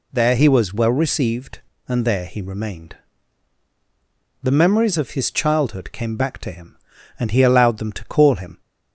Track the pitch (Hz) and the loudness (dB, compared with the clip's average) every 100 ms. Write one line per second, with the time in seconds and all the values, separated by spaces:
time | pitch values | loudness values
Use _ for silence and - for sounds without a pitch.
0 | _ 123 117 120 147 131 95 101 113 127 | _ -2 0 4 4 4 0 0 0 0
1 | 160 - 120 120 135 - _ _ - 123 | -2 -2 -2 -4 -10 -20 _ _ -4 -2
2 | 113 98 85 107 95 98 107 87 82 - | 0 -2 -4 -8 -8 -6 -6 -8 -14 -20
3 | _ _ _ _ _ _ _ _ _ _ | _ _ _ _ _ _ _ _ _ _
4 | _ _ _ _ 131 143 175 214 226 175 | _ _ _ _ 0 2 4 2 0 -2
5 | 139 139 - - 151 156 135 95 - - | -4 -4 -4 -4 -2 0 -2 -6 -12 -8
6 | 113 110 131 - - 87 85 _ _ _ | -6 -2 -4 -6 -10 -10 -18 _ _ _
7 | - - 113 113 127 127 120 113 110 - | -20 -6 0 4 4 6 4 2 -6 -8
8 | - - 151 117 92 - _ _ _ | -4 4 4 4 -6 -16 _ _ _